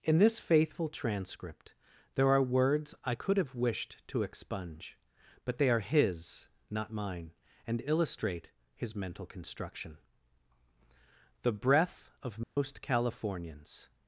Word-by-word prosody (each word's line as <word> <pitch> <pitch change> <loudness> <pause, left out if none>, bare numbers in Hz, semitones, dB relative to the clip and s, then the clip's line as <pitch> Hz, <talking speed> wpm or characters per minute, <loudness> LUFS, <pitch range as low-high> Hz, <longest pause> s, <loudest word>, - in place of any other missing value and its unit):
In 155 0 +5
this 225 +5 +8
faithful 160 0 +3
transcript 100 - -5 0.4
there 135 0 +5
are 135 0 +7
words 135 +4 +3
I 125 - +1
could 195 +12 0
have 140 -9 0
wished 120 -1 -1
to - - -1
expunge, 85 -5 -6 0.5
but 125 -1 -3
they 140 -3 +5
are 115 -1 +4
his, 95 - +1 0.2
not 110 +1 -4
mine, 90 -6 -5 0.3
and 115 0 -1
illustrate 145 - 0 0.2
his 115 -2 -5
mental 95 -4 -6
construction. 75 -2 -8 1.4
The 120 - +4
breath 140 - +3
of 115 -4 -7
most 140 +4 -3
Californians 100 - -3
120 Hz, 125 wpm, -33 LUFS, 100-145 Hz, 1.4 s, this